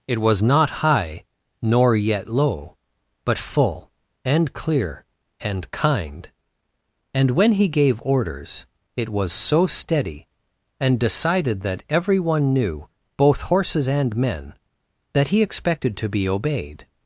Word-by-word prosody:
It 120 -3 -1
was 110 -2 +3
not 140 +7 +3
high, 100 - +1 0.4
nor 120 +1 +4
yet 105 -2 -1
low, 115 - -2 0.5
but - - 0
full, - - -1 0.3
and 150 +2 +1
clear, 130 - -3 0.3
and 95 -4 -6
kind, 90 - -2 0.8
and 135 -1 +2
when 205 - +4
he 205 0 +3
gave 145 - +1
orders 115 - -3 0.3
it 115 -2 -4
was 100 -4 -2
so 150 - +4
steady 140 - -1 0.5
and 130 -2 +2
decided 125 - +3
that 95 -2 -5
every 180 +5 +2
one 155 -6 +1
knew, 90 - -2 0.3
both 140 -1 +4
horses 175 -6 +1
and 135 -4 -1
men, 80 - -3 0.6
that 140 0 +2
he 210 +3 +3
expected 165 - 0
to 110 +4 -4
be 100 -2 -2
obeyed. 100 - -4
125 Hz, 135 wpm, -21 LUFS, 100-150 Hz, 0.8 s, nor